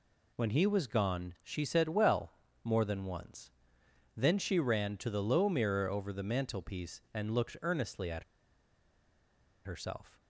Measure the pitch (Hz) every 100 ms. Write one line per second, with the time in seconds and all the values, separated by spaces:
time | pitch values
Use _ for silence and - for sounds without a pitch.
0 | _ _ _ - 113 123 202 202 131 113
1 | 98 90 90 87 - - 147 165 160 175
2 | 196 95 87 _ _ _ 113 113 104 98
3 | 95 90 - - - _ _ _ _ _
4 | _ - 131 196 - 185 127 107 101 101
5 | 120 101 101 147 202 160 107 98 95 101
6 | 98 98 98 123 135 101 - 92 87 -
7 | _ 107 104 113 - - 165 170 113 -
8 | 90 82 - _ _ _ _ _ _ _
9 | _ _ _ _ _ _ 98 85 98 92
10 | - _